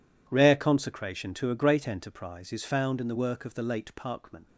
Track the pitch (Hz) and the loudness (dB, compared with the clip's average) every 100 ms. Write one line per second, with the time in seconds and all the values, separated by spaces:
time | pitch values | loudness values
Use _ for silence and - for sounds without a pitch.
0 | _ _ _ 127 143 143 151 143 - - | _ _ _ 8 8 8 4 2 0 -8
1 | 101 90 98 95 127 117 143 151 131 95 | -10 -8 -10 -4 -4 2 2 2 0 -6
2 | 104 - 90 87 92 110 - 139 135 127 | -8 -12 -12 -12 -12 -10 -4 -2 0 -2
3 | 120 117 123 123 120 - 117 113 - - | -4 -2 -4 -4 -10 -8 -4 -6 -8 -12
4 | 127 120 - 82 - | -10 -10 -12 -20 -20